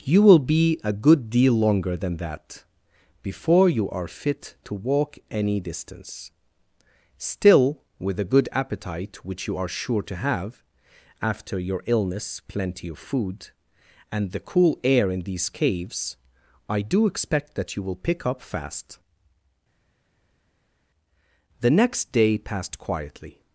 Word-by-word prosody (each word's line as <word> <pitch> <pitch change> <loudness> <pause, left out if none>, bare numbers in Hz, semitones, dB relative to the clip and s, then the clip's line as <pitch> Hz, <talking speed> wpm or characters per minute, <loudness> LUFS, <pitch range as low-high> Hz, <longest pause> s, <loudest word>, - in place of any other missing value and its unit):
"You 185 +10 +5
will 195 -6 +11
be 160 +4 +2
a 105 0 -1
good 120 +3 +5
deal 125 +2 +5
longer 105 -5 +2
than 90 -1 -4
that, 80 -2 -10 0.6
before 170 - +4
you 110 - 0
are 90 -2 -5
fit 145 - -5
to - - -9
walk 140 +8 -1
any 105 -1 -1
distance. 85 -3 -10 0.9
Still, 145 -8 +5 0.2
with 95 +1 -4
a 100 -3 -3
good 135 0 +5
appetite 100 -7 -6
which 95 0 -7
you - - -4
are 95 -1 -3
sure 105 +5 -2
to 95 - -8
have, 95 +5 -4 0.6
after 95 - -4
your 90 0 -4
illness 100 -5 -1
plenty 90 -2 -6
of 80 - -10
food, 110 -8 -5 0.6
and 105 -3 -3
the 100 - -5
cool 180 -3 +2
air 125 -7 +4
in 95 0 -4
these 90 -1 -3
caves, 90 0 -2 0.5
I 105 -1 0
do 195 - +2
expect 150 -6 -2
that - - -5
you 100 - -4
will 95 -1 -7
pick 170 0 -1
up 125 +1 -2
fast." - - -9 2.6
The 120 - +4
next 240 +9 +3
day 110 -3 +4
passed 100 -3 -7
quietly. 75 -3 -8
105 Hz, 140 wpm, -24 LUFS, 95-135 Hz, 2.6 s, will